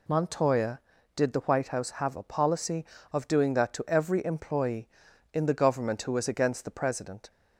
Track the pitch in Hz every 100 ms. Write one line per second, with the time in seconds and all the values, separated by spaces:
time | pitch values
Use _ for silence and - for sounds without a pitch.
0 | - 156 175 - 147 127 110 123 _ _
1 | _ - 143 131 - 135 135 127 123 -
2 | 139 135 - - 147 165 - 165 - -
3 | - 147 - 151 139 127 120 - - 160
4 | 160 185 - 160 - 147 127 113 113 _
5 | - _ _ 156 156 139 135 131 117 110
6 | - 123 120 123 127 123 - - 131 123
7 | 92 101 - _ _